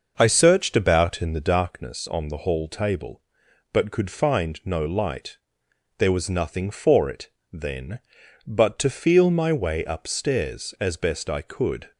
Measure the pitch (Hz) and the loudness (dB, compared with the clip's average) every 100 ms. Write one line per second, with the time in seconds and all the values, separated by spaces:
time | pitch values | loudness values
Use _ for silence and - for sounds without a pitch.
0 | _ - - - 165 190 - - 92 82 | _ 2 4 8 6 6 2 2 4 4
1 | 85 - 82 80 76 90 90 - 60 - | 4 0 -4 -2 0 0 0 -8 -14 -12
2 | - 85 76 76 - 82 80 - 104 90 | -8 -8 -6 -6 -2 -2 -4 -4 -4 -4
3 | 60 - _ _ _ _ _ 110 107 - | -6 -16 _ _ _ _ _ -2 -2 -4
4 | 95 - 151 123 82 78 - 85 78 95 | -6 -2 0 0 -2 -6 -4 -2 -2 -2
5 | 98 65 - - _ _ _ _ _ _ | -4 -6 -12 -20 _ _ _ _ _ _
6 | 95 90 - 87 80 92 95 - - 127 | 2 2 0 -4 -2 -4 -8 -2 4 4
7 | 71 - - _ _ 85 76 67 65 107 | 2 -6 -16 _ _ -10 -8 -8 -10 -14
8 | _ _ - _ - 107 107 - 139 - | _ _ -20 _ -8 2 2 2 -4 0
9 | 165 175 180 170 160 151 87 80 - 80 | 4 6 6 2 0 0 0 -2 -4 -8
10 | - - 147 123 69 57 - - 95 82 | -8 -6 -2 -2 -2 -8 -14 -4 -4 -2
11 | 85 73 - 73 - - 113 62 - | -4 -4 -6 -6 -8 -4 -4 -4 -10